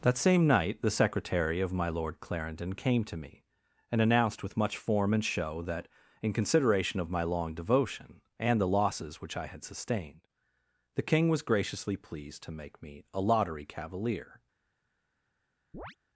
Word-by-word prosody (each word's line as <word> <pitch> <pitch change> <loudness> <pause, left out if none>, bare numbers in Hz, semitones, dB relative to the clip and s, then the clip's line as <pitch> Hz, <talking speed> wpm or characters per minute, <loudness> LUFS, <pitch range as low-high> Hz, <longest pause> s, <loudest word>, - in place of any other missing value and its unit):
That 125 0 +3
same 180 +1 +6
night 135 -4 +3
the - - +3
secretary 85 0 +1
of 95 -1 -1
my 90 -2 -1
Lord 80 -1 -4
Clarendon 85 +2 -5
came 120 +3 +1
to 105 - -10
me, 75 -4 -13 0.5
and 115 -1 +3
announced 115 -1 +4
with 95 - -8
much 105 -1 +1
form 105 -2 +1
and 110 -1 +2
show 85 -7 -2
that, 85 0 -6 0.4
in 110 -1 0
consideration 110 - +3
of 85 -1 -4
my 85 -1 0
long 85 -1 -2
devotion 105 +9 -1 0.2
and 115 -1 +3
the 95 - +3
losses 95 -5 0
which - - -9
I - - -5
had - - -14
sustained, 80 -10 -6 0.7
the - - 0
King 160 +1 +3
was 160 -2 +2
graciously 100 -5 -1
pleased 75 -4 -13
to - - -11
make 75 -3 -13
me 75 -3 -16
a 95 - -3
lottery 95 -8 +1
cavalier. 105 +9 -6
95 Hz, 165 wpm, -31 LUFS, 85-115 Hz, 0.7 s, same